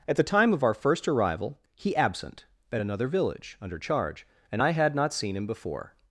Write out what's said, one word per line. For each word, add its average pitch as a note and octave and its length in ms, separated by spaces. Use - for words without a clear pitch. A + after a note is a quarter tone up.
At C#3+ 80
the D#3+ 80
time G#3+ 300
of D3 100
our A2+ 100
first - 340
arrival G#2 520
he - 200
absent G2 500
at A2+ 100
another G#2 280
village D3 540
under F2 160
charge, F2+ 480
and G#2+ 120
I D3 100
had D3+ 240
not C#3+ 180
seen G2 220
him G2+ 120
before. F2 480